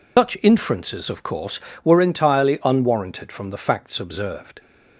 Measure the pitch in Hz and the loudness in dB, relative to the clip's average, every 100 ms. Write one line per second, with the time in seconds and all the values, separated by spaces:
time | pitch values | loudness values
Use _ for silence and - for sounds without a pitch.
0 | _ - 220 - 202 226 - 101 - 95 | _ 2 2 2 4 4 0 -4 -6 -10
1 | - - - 82 95 - - - 160 170 | -8 -8 -8 -8 -8 -10 -14 -4 4 4
2 | 180 170 151 139 139 - 131 131 120 113 | 4 2 2 4 2 0 0 2 2 -2
3 | 92 - - - 98 98 - 110 _ - | -4 -12 -14 -12 -10 -4 -2 -2 _ -10
4 | 87 87 101 73 - - _ _ _ | -8 -6 -6 -8 -14 -20 _ _ _